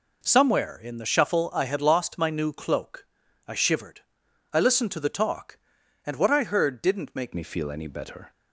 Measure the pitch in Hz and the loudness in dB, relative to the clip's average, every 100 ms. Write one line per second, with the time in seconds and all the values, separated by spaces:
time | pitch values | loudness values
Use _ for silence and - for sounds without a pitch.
0 | _ _ - 247 285 175 87 69 117 120 | _ _ 2 4 6 2 0 -8 -10 -8
1 | 113 - 151 170 165 175 127 143 147 170 | 0 2 2 2 0 -2 -2 2 4 4
2 | - - 160 156 156 - - 139 - - | 0 -2 -2 0 -2 -4 0 0 0 -20
3 | _ _ _ _ - 110 - 160 95 - | _ _ _ _ -10 -2 0 0 -4 -20
4 | _ _ _ _ _ 156 226 - 233 160 | _ _ _ _ _ 2 4 2 0 -2
5 | 147 - 208 92 - - _ _ _ _ | -4 0 -2 -2 -10 -20 _ _ _ _
6 | - 131 202 285 190 196 151 123 175 202 | -10 0 2 2 2 2 2 2 0 0
7 | 147 135 127 87 80 87 73 76 78 69 | -6 -6 -6 -6 -4 -4 -4 -4 -6 -8
8 | 65 - - _ _ | -10 -14 -18 _ _